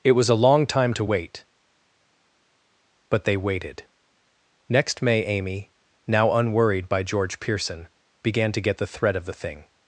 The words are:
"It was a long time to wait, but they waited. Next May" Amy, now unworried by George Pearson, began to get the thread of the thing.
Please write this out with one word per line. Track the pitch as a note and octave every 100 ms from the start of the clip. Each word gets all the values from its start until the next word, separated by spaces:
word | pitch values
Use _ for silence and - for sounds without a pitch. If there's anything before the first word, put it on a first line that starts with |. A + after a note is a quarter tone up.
"It | C3
was | B2 A2+
a | A2+
long | B2 D3
time | D3 C3+ B2
to | A2+
wait, | G#2 G2 E2 - _ _ _ _ _ _ _ _ _ _ _ _ _ _ _ _ _
but | A2+
they | - G2+
waited. | G2 F#2+ D#2 - - _ _ _ _ _ _ _ _
Next | B2 D3 -
May" | B2+ A2+ G#2
Amy, | G2+ F#2+ G2 G#2 _ _ _ -
now | A2 A2
unworried | A#2 A#2 A2 A2+ F#2+ F#2
by | F#2+
George | F#2 G#2 F#2+ -
Pearson, | - G#2 - E2 E2 _ _ _
began | A#2 A2 A2
to | G#2+
get | G2+ G2
the | G2
thread | - G#2+ F#2
of |
the | F2
thing. | - E2+ D2 - _